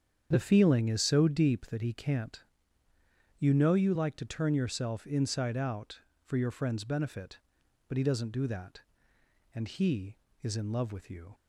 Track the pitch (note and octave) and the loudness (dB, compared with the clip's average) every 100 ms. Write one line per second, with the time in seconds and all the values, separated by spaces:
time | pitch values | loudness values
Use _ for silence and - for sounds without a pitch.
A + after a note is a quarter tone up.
0 | _ _ _ B2+ - G3+ F#3+ B2 A2+ A2 | _ _ _ -2 4 6 8 6 2 0
1 | - C#3+ D#3+ C#3+ D3+ A#2+ - A2+ A#2 A2+ | 2 4 4 4 2 2 -4 -6 -6 -4
2 | - C3+ A2+ - _ _ _ _ _ _ | -4 -4 -4 -14 _ _ _ _ _ _
3 | _ _ _ _ C#3+ C#3 D3+ F#3+ F#3+ E3 | _ _ _ _ 2 4 6 4 2 0
4 | D#3 - A#2 - D#3 D3 B2 - A#2+ A2+ | -2 -4 -12 -4 0 0 0 -4 -4 -6
5 | - C#3+ C3+ - B2 A#2+ C3+ G#2+ A2 - | -4 0 0 0 -2 -2 -4 -6 -12 -20
6 | _ _ _ C3 B2 - C3+ A2+ G#2+ D3 | _ _ _ -2 -2 -2 -4 -4 -4 -4
7 | D3 - F#2 - _ _ _ _ _ C3 | -4 -6 -14 -18 _ _ _ _ _ 0
8 | C3+ B2 A#2 A#2+ C3+ G2+ F#2 - _ _ | 0 0 -4 -4 -4 -4 -10 -20 _ _
9 | _ _ _ _ _ A#2 A2+ - F#3+ A#2 | _ _ _ _ _ -8 -8 -2 0 0
10 | F#2+ - _ _ A2+ G#2+ G#2 A#2 A#2+ G2+ | -6 -14 _ _ -6 -4 -4 -4 -4 -8
11 | - F2 F2+ - | -12 -14 -14 -20